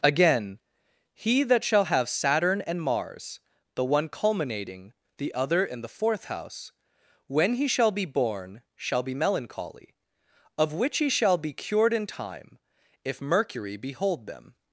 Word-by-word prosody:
Again, 145 - +5 0.5
He 245 +6 +2
that 250 -3 +4
shall 205 -3 +4
have 125 -8 +1
Saturn 175 +8 +2
and 170 -2 -4
Mars, - - -4 0.4
the 130 - 0
one 145 +4 +2
culminating, 110 - -3 0.2
the 145 - -5
other 160 +9 +2
in 125 -10 -6
the 115 - -8
fourth 220 - -2
house, - - -9 0.6
when 155 - +3
he 280 +3 0
shall 235 -4 +4
be 200 -1 -2
born, 110 - -3
shall 125 - -1
be 130 +1 -5
melancholy, 140 - -3 0.6
of 155 0 +2
which 240 - 0
he 300 -2 +2
shall 205 -8 +4
be 155 -2 -6
cured 220 - +2
in 215 -2 0
time, - - -10 0.5
if 135 +1 -5
Mercury 145 - -1
behold 140 - -3
them. - - -14
155 Hz, 150 wpm, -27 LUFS, 125-210 Hz, 0.6 s, Again